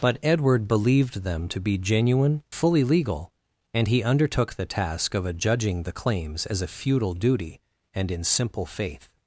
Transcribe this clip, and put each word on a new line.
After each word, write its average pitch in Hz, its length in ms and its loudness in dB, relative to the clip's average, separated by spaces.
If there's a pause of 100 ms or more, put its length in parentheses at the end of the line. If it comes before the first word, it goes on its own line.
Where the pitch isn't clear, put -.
But 123 220 2
Edward 135 440 2
believed 120 540 2
them 87 280 -2
to 92 100 -6
be 98 180 0
genuine 127 640 2 (100)
fully 165 320 2
legal, 120 480 0 (440)
and 113 120 2
he 117 140 2
undertook 135 540 2
the 92 100 -4
task 82 480 -4
of 95 100 -2
adjudging 92 600 -2
the 85 80 -6
claims 80 560 -4
as 92 160 -2
a 85 40 -6
feudal 117 460 -2
duty 98 480 -2 (320)
and 95 160 -2
in 85 140 -4
simple 110 420 -2
faith. - 420 -8 (200)